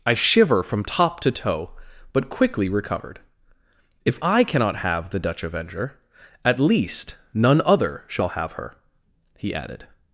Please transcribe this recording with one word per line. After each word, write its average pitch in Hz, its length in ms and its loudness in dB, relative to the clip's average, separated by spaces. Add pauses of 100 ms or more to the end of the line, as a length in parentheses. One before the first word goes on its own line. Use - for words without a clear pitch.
I 120 80 2
shiver 131 500 4
from 104 200 -2
top 170 380 0
to 135 100 2
toe, 85 400 -4 (420)
but 135 160 0
quickly 107 400 2
recovered. - 500 -4 (840)
"If - 180 -2
I 208 220 2
cannot 110 340 0
have 87 320 -4
the 98 100 -4
Dutch 85 240 -6
Avenger, 85 540 -8 (460)
at 123 160 2
least 156 560 0 (180)
none 127 320 4
other 90 420 2
shall 92 220 -2
have 82 240 -6
her," - 220 -12 (600)
he 98 160 -6
added. 62 340 -10 (260)